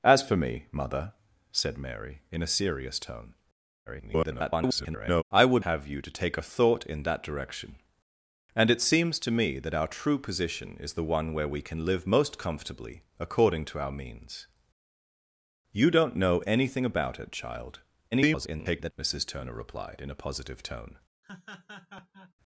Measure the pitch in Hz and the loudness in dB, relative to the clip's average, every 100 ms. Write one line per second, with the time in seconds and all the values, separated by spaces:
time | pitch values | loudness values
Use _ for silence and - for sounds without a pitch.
0 | 120 135 - 95 65 60 - 73 67 67 | 8 8 6 2 2 -4 -6 -6 -4 -4
1 | 90 _ _ _ _ - - 69 65 55 | -6 _ _ _ _ -4 -4 -4 -10 -10
2 | 58 73 _ 85 82 - 98 69 64 - | -12 -16 _ -6 -2 0 0 -2 -6 -8
3 | - 58 57 _ _ _ _ _ 53 64 | -8 -14 -16 _ _ _ _ _ -14 -14
4 | 53 - - - 78 82 127 - - 78 | -4 -2 -2 -4 -2 0 0 -2 -4 -6
5 | 53 85 - 98 127 123 90 80 71 71 | 2 2 4 6 6 6 2 -2 -4 -8
6 | - - 87 - 76 - 117 117 - 78 | -8 -4 -2 -2 -6 4 4 4 -2 -4
7 | 73 78 - 71 65 - - - _ _ | -2 -4 -4 -6 -6 -10 -14 -18 _ _
8 | _ _ _ _ _ 113 113 117 - 160 | _ _ _ _ _ 4 4 6 6 4
9 | 170 - - 117 101 67 78 78 80 - | 4 0 0 2 2 0 -2 0 -2 0
10 | 147 143 123 92 85 - - 87 78 - | 0 0 -2 -2 -2 -2 -10 -10 -6 -2
11 | 80 80 80 78 73 73 - 80 82 92 | 2 2 2 0 -2 -2 -4 -4 0 0
12 | 92 120 143 - 92 76 - - 58 85 | 4 4 4 -2 -6 -6 -8 -12 -12 -14
13 | _ _ 85 - 110 82 73 76 71 69 | _ _ -4 4 6 4 -4 -6 -6 -6
14 | 64 57 65 - - _ _ _ _ _ | -10 -14 -16 -18 -20 _ _ _ _ _
15 | _ _ _ _ _ _ _ 95 156 160 | _ _ _ _ _ _ _ 4 6 6
16 | 151 - 92 87 98 113 131 131 127 - | 4 2 4 4 4 2 2 0 0 0
17 | 65 - - - 60 58 58 - _ _ | -2 -4 -10 -10 -8 -10 -10 -16 _ _
18 | _ 123 147 156 - 78 - 85 82 - | _ 2 4 2 -2 -6 -2 -2 -4 -6
19 | - - - 69 64 57 55 - 50 - | -6 -4 -6 -6 -8 -10 -10 -10 -10 -10
20 | 69 67 71 69 - - - 64 58 - | -12 -8 -6 -6 -10 -12 -10 -10 -12 -18
21 | _ _ - 190 - 185 _ 208 _ 196 | _ _ -20 -18 -16 -20 _ -20 _ -20
22 | 185 190 185 _ | _ -20 -20 _